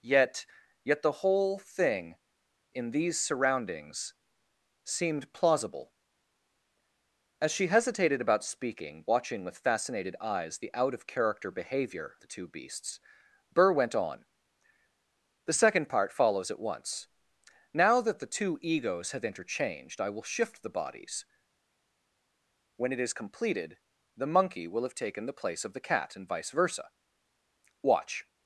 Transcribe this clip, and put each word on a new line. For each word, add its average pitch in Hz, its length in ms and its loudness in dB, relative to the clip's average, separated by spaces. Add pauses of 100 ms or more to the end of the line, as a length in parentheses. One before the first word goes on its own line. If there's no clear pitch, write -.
Yet 131 460 4 (360)
yet 147 200 0
the 151 80 4
whole 196 480 2
thing, 98 560 0 (580)
in 120 160 -4
these 160 300 0
surroundings, 113 960 -2 (680)
seemed 156 480 -4
plausible. - 640 0 (1500)
As 156 120 2
she 190 160 0
hesitated 185 520 2
about 110 240 2
speaking, 80 640 -8
watching 113 400 0
with 87 140 -10
fascinated 107 600 -2
eyes 92 380 -4
the - 160 -8
out 127 200 0
of 117 120 -12
character 107 460 -2
behavior 92 680 -6
the - 60 -20
two 90 220 -12
beasts, - 520 -12 (520)
Burr 185 200 8
went 131 220 2
on. 82 300 -2 (1200)
"The 160 100 -2
second 190 360 4
part 101 240 0
follows 101 360 4
at - 100 -6
once. - 480 -6 (680)
Now 208 260 6
that 214 200 -2
the 131 60 -8
two 175 360 -2
egos 120 500 -2
have 135 120 -4
interchanged, 92 760 -6
I 101 100 0
will 104 120 -8
shift - 400 -4
the - 140 -8
bodies. - 500 -8 (1500)
When 127 180 -2
it 123 60 -4
is 123 160 -2
completed, 104 640 -6 (360)
the 131 120 -6
monkey 170 400 0
will 107 160 -2
have 123 120 -6
taken 107 300 -6
the 139 140 -8
place 87 260 -4
of 101 80 -10
the 131 80 -12
cat, 107 340 -2
and 95 140 -14
vice 85 220 -6
versa. 160 400 0 (880)
Watch." - 460 0 (200)